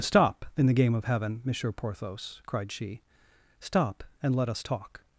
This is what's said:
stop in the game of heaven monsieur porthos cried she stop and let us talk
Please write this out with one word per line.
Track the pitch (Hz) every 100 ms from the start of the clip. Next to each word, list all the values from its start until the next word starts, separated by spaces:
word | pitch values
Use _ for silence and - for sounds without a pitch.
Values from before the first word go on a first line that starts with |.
stop | - 208 135 - - -
in |
the | 131
game | 127 123
of | 113
heaven | 127 117 107 110
monsieur | 127 120 117
porthos | - 110 98 101 98 - -
cried | - 117 101
she | - 104 110 _ _ _ _ _ _
stop | - 190 120 - - _
and | 143
let | 127 120
us | 110
talk | - 113 - - _